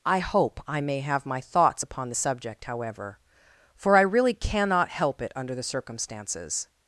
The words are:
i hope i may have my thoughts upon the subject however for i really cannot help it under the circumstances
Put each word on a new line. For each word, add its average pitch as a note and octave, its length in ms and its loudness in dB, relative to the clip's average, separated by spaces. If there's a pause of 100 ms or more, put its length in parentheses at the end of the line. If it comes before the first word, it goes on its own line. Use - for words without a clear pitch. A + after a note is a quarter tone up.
i F#3 140 2
hope F3 480 0
i D3 140 -2
may C#3 200 -2
have C#3+ 240 -2
my C3 160 -4
thoughts - 440 2
upon C3 260 -8
the A#2+ 80 -6
subject B2 520 -4
however A2 560 -8 (560)
for G3 200 4
i F#3+ 60 10
really A3+ 320 4
cannot G3 560 0
help C#3+ 320 -2
it A2+ 140 -6
under C3 180 -6
the B2+ 80 -6
circumstances G#2+ 1040 -8 (200)